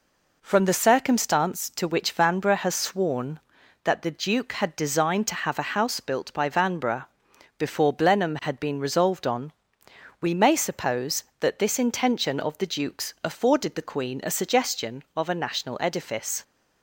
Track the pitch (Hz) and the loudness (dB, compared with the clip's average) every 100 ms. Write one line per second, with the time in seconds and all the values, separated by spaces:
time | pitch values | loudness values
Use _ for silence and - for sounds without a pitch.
0 | _ _ _ _ - 196 190 180 220 254 | _ _ _ _ 2 2 4 4 6 4
1 | 262 240 - 156 170 170 - - 170 165 | 4 0 2 2 2 -2 -10 -6 -2 -2
2 | - - 170 185 202 196 185 - - 190 | -2 2 2 4 2 2 0 -2 -4 -2
3 | 185 123 127 156 _ _ _ _ - 147 | 0 0 -4 -8 _ _ _ _ -2 -2
4 | 170 151 190 240 - - 190 - 151 147 | -4 -4 0 0 -2 -4 -4 -2 -2 2
5 | 160 190 214 170 160 147 151 202 240 - | 2 2 -2 -4 -4 -4 -4 -2 -2 -2
6 | - 135 - - 147 170 185 175 123 120 | -4 -6 -4 -4 0 2 0 0 -2 -2
7 | - _ _ _ - _ 151 - 147 131 | -6 _ _ _ -20 _ -4 2 2 4
8 | 165 202 170 151 156 131 147 143 139 175 | 4 4 0 -2 -6 -4 -4 -2 0 2
9 | 185 180 131 120 147 _ _ _ - - | 2 2 -4 -4 -6 _ _ _ -20 -20
10 | - _ 170 175 226 320 - - 135 123 | -20 _ -2 4 4 4 -2 -2 -2 -2
11 | 131 - - _ 156 - 208 - 240 - | -2 -6 -8 _ -2 0 -2 2 0 2
12 | 254 233 - 139 139 - 190 - 143 - | 0 0 -2 -2 -4 -4 -4 -2 -4 -6
13 | - - 165 - 240 294 - - - 143 | -12 -6 -8 0 2 4 0 -6 -6 -6
14 | 127 131 - - 180 247 247 - 113 127 | -4 -6 -4 -4 2 2 2 -6 -8 -10
15 | _ - 160 175 139 - - 120 175 170 | _ -4 -2 -2 -4 -6 -6 -4 -4 -4
16 | - 113 - - - _ _ _ | -6 -8 -6 -8 -10 _ _ _